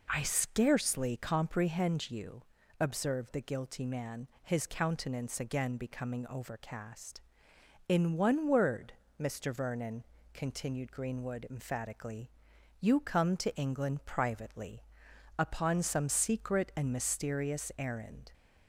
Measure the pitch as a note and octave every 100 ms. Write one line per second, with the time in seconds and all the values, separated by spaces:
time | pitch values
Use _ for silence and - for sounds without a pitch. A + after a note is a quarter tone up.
0 | - D3+ D3 - - - B3+ C#4+ - -
1 | B2+ A#2+ - D#3+ D#3+ F3+ F3 E3 F3+ E3
2 | - A#2 F#2 A#2 - - _ - D#3 -
3 | D3 C3 A#2+ C#3+ - C3+ B2+ - B2+ B2+
4 | A#2 A#2 B2+ - - E3+ - - E3 E3
5 | - B2 A#2+ - A#2+ C#3+ B2+ B2 A#2+ -
6 | B2 B2 A#2+ C3+ A#2+ A2+ - A2+ G#2+ A#2
7 | - - - _ - - - - - F3+
8 | E3+ E3 G#3 D4 D4+ C4 E3+ A2+ - -
9 | _ - D3 - C#3+ B2+ B2+ A#2+ A#2 A2+
10 | - - - - C#3 - C#3+ B2+ B2+ -
11 | C3 B2+ B2+ A#2+ - B2+ - B2 A2+ A2
12 | A#2 A2 B2 - - - - - F#3+ C#4+
13 | - F3 E3+ F#3 - - C3+ C3+ C#3 C#3+
14 | - - B2 A2 A2 - F#2+ A#2 - -
15 | - - - - D#3+ - E3 E3+ E3+ D3+
16 | C#3+ - - A3+ - G3 F#3+ - C#3 B2
17 | - - D3 C#3+ C#3+ D3 - - C3+ A#2
18 | G#2+ G2 - - - _